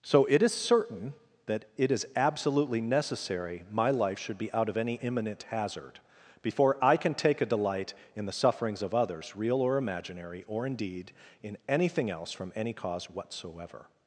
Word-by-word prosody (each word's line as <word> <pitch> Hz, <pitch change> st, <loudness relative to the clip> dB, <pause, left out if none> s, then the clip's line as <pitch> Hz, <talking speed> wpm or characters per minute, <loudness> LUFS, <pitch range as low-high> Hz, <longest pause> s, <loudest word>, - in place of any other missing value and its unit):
So 140 Hz, -2 st, +6 dB
it 145 Hz, -, +5 dB
is 235 Hz, -1 st, +6 dB
certain 230 Hz, -, +2 dB, 0.3 s
that 110 Hz, 0 st, -3 dB
it 130 Hz, 0 st, +3 dB
is -, -, +1 dB
absolutely 145 Hz, -5 st, +2 dB
necessary 115 Hz, -, -2 dB
my 115 Hz, +5 st, +2 dB
life 100 Hz, -7 st, 0 dB
should 110 Hz, 0 st, -7 dB
be 110 Hz, +1 st, -6 dB
out 110 Hz, -1 st, +1 dB
of 110 Hz, -, -4 dB
any 120 Hz, +1 st, -1 dB
imminent 120 Hz, -4 st, -3 dB
hazard, 105 Hz, -4 st, -6 dB, 0.4 s
before 135 Hz, +4 st, +3 dB
I 140 Hz, +5 st, +7 dB
can 170 Hz, -3 st, 0 dB
take 150 Hz, -1 st, +2 dB
a -, -, +4 dB
delight 100 Hz, -4 st, -1 dB, 0.2 s
in 105 Hz, -1 st, -6 dB
the 95 Hz, -, -6 dB
sufferings 115 Hz, -5 st, +1 dB
of 100 Hz, -, -4 dB
others, 100 Hz, -7 st, -1 dB
real 120 Hz, +5 st, +1 dB
or 130 Hz, +1 st, +2 dB
imaginary, 90 Hz, -5 st, -6 dB
or 110 Hz, +4 st, -3 dB
indeed 100 Hz, -9 st, -6 dB, 0.3 s
in 105 Hz, -1 st, -11 dB
anything 145 Hz, -5 st, +2 dB
else 85 Hz, -2 st, -7 dB
from 95 Hz, -1 st, -9 dB
any 110 Hz, +1 st, -3 dB
cause 90 Hz, -3 st, -6 dB
whatsoever. 85 Hz, -1 st, -11 dB
115 Hz, 175 wpm, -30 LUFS, 100-135 Hz, 0.4 s, I